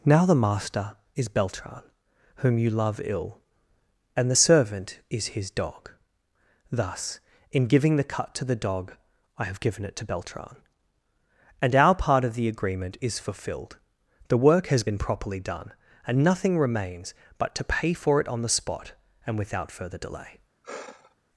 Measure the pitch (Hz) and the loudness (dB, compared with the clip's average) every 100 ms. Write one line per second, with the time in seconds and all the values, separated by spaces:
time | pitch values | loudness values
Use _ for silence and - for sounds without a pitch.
0 | 143 156 180 151 107 101 - 107 101 - | 6 6 6 4 4 0 -2 -6 -6 -12
1 | _ - 113 113 95 - - - - _ | _ -6 -2 0 -2 -4 -14 -16 -20 _
2 | _ _ _ - 127 117 117 110 107 104 | _ _ _ -2 0 2 0 0 -2 -2
3 | - 98 - - _ _ _ _ _ _ | -4 -4 -6 -12 _ _ _ _ _ _
4 | _ - 123 127 - 165 107 101 90 - | _ -2 2 4 6 6 6 -4 -10 -16
5 | _ 117 - 110 95 - 85 - - _ | _ -6 -6 -6 -4 -4 -6 -8 -20 _
6 | _ _ _ _ _ _ _ 120 95 - | _ _ _ _ _ _ _ -4 -4 -6
7 | - - _ _ _ 139 117 143 156 151 | -10 -12 _ _ _ 0 4 4 6 2
8 | 135 - - - 127 117 104 95 92 - | 0 -6 -8 -6 -4 -2 -2 -4 -6 -16
9 | _ _ _ - 104 98 120 104 98 - | _ _ _ -8 -6 -2 -4 -2 -10 -10
10 | 110 90 - - - - _ _ _ _ | -6 -6 -6 -14 -14 -20 _ _ _ _
11 | _ _ _ _ _ - 131 135 156 185 | _ _ _ _ _ -2 2 6 6 4
12 | - 135 123 117 113 107 98 95 92 - | 4 2 2 0 -2 -2 -4 -4 -6 -6
13 | 120 - - - - 71 - - _ _ | -6 -4 -8 -8 -8 -8 -10 -20 _ _
14 | _ _ - 123 139 175 - 131 110 104 | _ _ 0 6 6 6 2 0 0 -4
15 | - 107 107 95 95 85 104 - _ _ | -4 -4 -6 -6 -6 -8 -10 -20 _ _
16 | - 127 160 180 196 175 131 113 92 87 | -2 2 4 2 0 2 0 0 -4 -10
17 | 87 - - _ - - - - 160 170 | -16 -18 -20 _ -6 -4 -4 -2 -2 -2
18 | 151 143 - 120 117 - - 82 - - | 2 2 0 -4 -2 -2 -4 -8 -12 -20
19 | _ _ - 110 101 95 - - - - | _ _ -6 -4 -4 -6 -8 -10 -12 -10
20 | - - - - _ _ - - - - | -10 -12 -14 -20 _ _ -16 -16 -16 -20
21 | _ _ _ | _ _ _